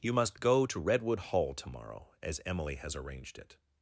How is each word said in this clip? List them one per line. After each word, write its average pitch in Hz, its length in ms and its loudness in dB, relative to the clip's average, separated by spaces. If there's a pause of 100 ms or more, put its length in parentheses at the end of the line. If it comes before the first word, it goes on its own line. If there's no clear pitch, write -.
You 117 100 0
must 120 260 2
go 127 260 6
to 127 160 -4
Redwood 113 400 2
Hall 78 360 0
tomorrow, 57 680 -12
as 80 240 -4
Emily 80 300 -2
has 71 180 -8
arranged 67 420 -10
it. - 220 -18 (240)